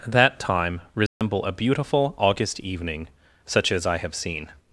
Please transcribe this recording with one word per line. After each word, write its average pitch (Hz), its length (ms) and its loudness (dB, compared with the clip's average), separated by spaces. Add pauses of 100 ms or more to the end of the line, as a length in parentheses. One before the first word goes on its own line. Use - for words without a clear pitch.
That 123 320 4
time 87 420 -2 (140)
resemble 107 500 -2
a 98 60 -2
beautiful 139 640 0
August 98 440 2
evening, 85 460 -6 (380)
such - 260 0
as 90 140 -2
I 87 120 2
have 85 180 -6
seen. 78 320 -8 (260)